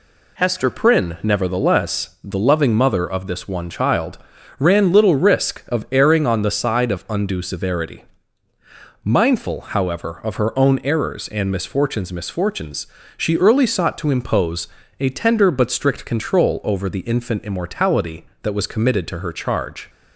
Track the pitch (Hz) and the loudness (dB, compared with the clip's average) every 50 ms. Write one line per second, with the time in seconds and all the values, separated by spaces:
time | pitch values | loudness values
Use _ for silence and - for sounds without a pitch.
0 | _ _ _ _ _ _ _ - 180 180 - - - 127 - - - 226 240 123 | _ _ _ _ _ _ _ -2 -2 -2 0 0 -2 -2 -2 2 2 4 4 4
1 | 98 85 82 - - 107 104 95 95 90 90 92 117 175 180 113 95 - - - | 2 -2 -6 -4 0 0 2 2 0 -2 0 0 2 2 2 2 0 -2 -6 -8
2 | - - _ _ - 98 98 98 104 131 151 156 151 123 110 110 127 135 113 90 | -8 -10 _ _ -12 -4 -2 0 2 2 4 4 4 2 4 4 2 2 2 0
3 | 87 80 92 95 95 92 90 - - - 92 90 87 85 - - 127 143 123 87 | -2 -2 -4 -6 -4 -4 -8 -8 -6 -6 -6 -6 -6 -8 -4 -2 -2 0 0 -2
4 | 80 87 - - - - _ - - - - - 131 170 196 208 202 180 175 208 | -2 -6 -10 -14 -20 -20 _ -20 -20 -20 -6 0 2 4 4 4 4 6 6 6
5 | 220 196 151 135 160 202 165 - - - - - - - 123 113 - - 131 131 | 6 6 4 4 4 2 2 2 0 -8 -8 -12 -8 -4 -4 -4 -4 0 2 4
6 | 139 151 160 160 156 123 117 110 104 104 - - - 117 110 120 123 120 101 90 | 4 6 4 4 2 2 2 2 0 0 -2 -2 -2 0 0 0 0 0 -2 -4
7 | - - 107 104 104 92 98 90 87 - 95 85 92 92 90 85 82 - - - | -4 -4 -2 -2 -2 0 -2 -4 -4 -6 -6 -4 -2 -2 -2 -2 -4 -6 -8 -18
8 | - _ _ _ _ _ _ _ _ _ _ _ _ _ - - - - _ _ | -20 _ _ _ _ _ _ _ _ _ _ _ _ _ -20 -20 -20 -20 _ _
9 | _ 104 117 165 220 269 269 - - - 80 73 - - - 104 95 90 85 85 | _ 2 2 4 4 4 2 0 0 -6 -6 -6 -8 -4 -2 0 0 0 -2 -4
10 | - 85 85 - - 110 104 - 107 110 - 135 135 139 135 - - 135 156 160 | -6 -8 -10 -6 -6 -6 -2 0 -2 0 2 2 4 4 4 2 0 -2 -2 0
11 | 113 76 71 - - - - 107 98 95 95 87 - - - 139 143 - - 110 | -2 -4 -4 -8 -12 -8 -4 -2 -2 0 -2 -2 -4 -4 -2 -2 -2 0 -2 -6
12 | 92 87 90 85 - - - 165 185 214 208 - 85 76 71 - - - - - | -6 -4 -6 -8 -8 -6 -4 -2 -2 -2 -2 -6 -10 -10 -10 -12 -14 -14 -20 -20
13 | - - - - - - 165 - 175 208 247 277 269 - - - 175 147 - - | -20 -20 -10 -6 -2 0 2 4 4 4 6 4 2 2 0 0 0 -2 -2 -2
14 | - 151 135 127 - - - 101 90 82 85 85 - - - - - _ _ _ | -2 0 0 0 0 0 0 2 2 0 -2 -6 -8 -12 -16 -20 -20 _ _ _
15 | 139 131 131 - - 226 233 214 208 185 143 120 123 - - - - 143 127 - | -4 -4 -4 0 0 0 4 4 4 2 4 2 0 0 0 0 0 0 -2 -2
16 | - - 117 110 - - - 185 151 92 78 - - - 101 92 98 95 82 95 | -6 -4 -4 -4 -2 0 2 4 4 2 0 -2 -2 -2 -2 -2 -2 -4 -4 -4
17 | - 117 117 120 117 - 113 101 - 104 98 92 87 - - - 190 196 160 113 | -4 -2 -2 -2 -2 -2 -4 -4 -4 -6 -6 -6 -6 -8 -2 -2 0 2 2 0
18 | 85 82 80 - - - _ _ - 110 101 104 - - - 107 113 131 120 101 | 0 -2 -8 -12 -16 -20 _ _ -6 -4 -2 -2 -4 -4 -2 0 0 2 0 0
19 | 85 - - 82 92 87 82 - - 127 113 85 64 58 - - - - _ _ | -2 -4 -8 -6 -6 -8 -8 -6 -4 -4 -2 -2 -4 -6 -12 -16 -18 -18 _ _
20 | _ _ _ | _ _ _